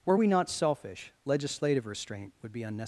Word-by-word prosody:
Were 185 +1 +5
we 215 +1 +5
not 180 -2 +4
selfish, 150 -5 -2
legislative 140 -2 0
restraint 100 -1 -9
would 115 -2 -13
be 120 - -7
unnecessary. 110 -1 -7
140 Hz, 190 wpm, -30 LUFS, 110-155 Hz, -, Were